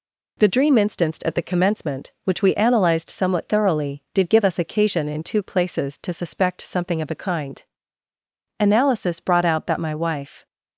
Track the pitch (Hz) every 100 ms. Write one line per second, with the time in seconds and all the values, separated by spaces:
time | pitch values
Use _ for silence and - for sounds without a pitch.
0 | _ _ _ _ 208 240 302 254 208 -
1 | 160 - - - - 175 190 214 156 135
2 | - _ - 180 196 - 226 240 180 165
3 | - - 185 180 - 214 208 156 143 143
4 | _ 196 180 220 202 175 165 - 208 170
5 | 147 151 - 214 - 185 180 - 139 -
6 | - 170 170 - 180 - - 185 175 160
7 | 156 165 - 170 139 - _ _ _ _
8 | _ _ _ _ _ _ 208 214 277 233
9 | 180 170 - 175 170 160 - 165 160 151
10 | 165 151 139 - _ _ _